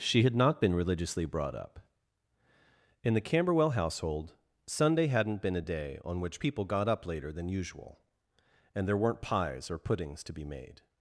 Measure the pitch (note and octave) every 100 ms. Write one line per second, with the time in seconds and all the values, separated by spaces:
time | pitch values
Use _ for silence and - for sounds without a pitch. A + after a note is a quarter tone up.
0 | - A#2+ B2 A#2+ C3 - G2+ F2 F2 E2+
1 | E2+ - D#2+ D#2+ C#2 A#1+ G1+ - - _
2 | _ _ _ _ _ _ _ _ _ _
3 | A#2 A2 - D#3+ F3+ E3 D#3 A#2+ E2 -
4 | E2 D2+ D#2 _ _ _ - - D#3 D#3+
5 | D#3+ A#2+ G#2+ G#2 G2+ F2+ E2 E2 D2 C2+
6 | - F2+ F2 - D3 B2 F#2+ G2+ G#2 A2
7 | F2+ D#2+ C#2+ D#2 F2 F#2+ F2 - - -
8 | _ _ _ _ _ _ _ G2+ F#2+ G2+
9 | A2+ - - G#2 E2 C2 - E2+ - G2
10 | D2+ C#2+ - D#2+ D2 C#2 C2 - _ _